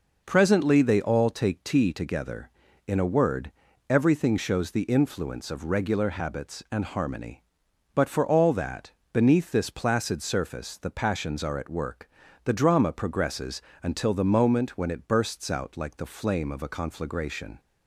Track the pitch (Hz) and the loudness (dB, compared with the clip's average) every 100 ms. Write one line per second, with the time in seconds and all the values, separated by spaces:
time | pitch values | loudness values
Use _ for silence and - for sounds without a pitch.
0 | _ _ - 185 190 202 147 143 123 107 | _ _ 0 4 6 6 6 6 6 4
1 | - 113 117 - 107 85 - 143 101 - | 4 2 2 2 -2 -2 0 2 2 0
2 | 78 85 64 57 - _ _ _ - 98 | -4 -4 -6 -10 -14 _ _ _ -4 -2
3 | 90 117 107 65 71 _ _ _ _ 135 | 0 2 0 -2 -8 _ _ _ _ 2
4 | 160 147 135 107 - 92 87 110 98 127 | 2 2 2 0 0 -2 0 -4 0 2
5 | 147 - 71 62 - 71 78 98 98 104 | 2 -2 -8 -8 -10 -8 -2 -2 0 0
6 | 104 90 80 71 71 - - 107 92 104 | -2 -4 -6 -6 -12 -16 -8 -6 -4 -4
7 | 76 60 58 64 _ _ _ _ _ - | -6 -6 -12 -16 _ _ _ _ _ 0
8 | 135 - - 160 165 107 67 62 - _ | 0 0 2 4 4 2 -4 -8 -16 _
9 | _ 120 120 165 - 117 - - 120 117 | _ 2 6 6 4 -2 -2 -4 -2 -2
10 | - 85 - 104 80 60 - - - - | -2 -6 -2 -2 -4 -8 -14 -10 -10 -4
11 | 107 101 80 76 80 71 - 82 67 - | -2 -2 -4 -4 -4 -6 -6 -6 -6 -8
12 | - _ - _ - 110 151 170 101 - | -20 _ -20 _ -4 2 4 4 2 0
13 | 92 85 76 - 65 - - - 87 80 | -4 -2 -4 -4 -10 -10 -16 -8 -6 -2
14 | 110 95 95 107 120 120 123 - 87 73 | -2 2 2 4 4 2 -2 -4 -4 -4
15 | - 110 110 - - 73 65 - 76 - | 0 0 0 -8 -6 -6 -6 -8 -10 -8
16 | 78 - 104 92 73 69 71 - 82 - | -12 -6 -2 -2 -2 -6 -8 -6 -6 -6
17 | 78 85 76 - 53 55 _ _ | -6 -4 -6 -8 -12 -16 _ _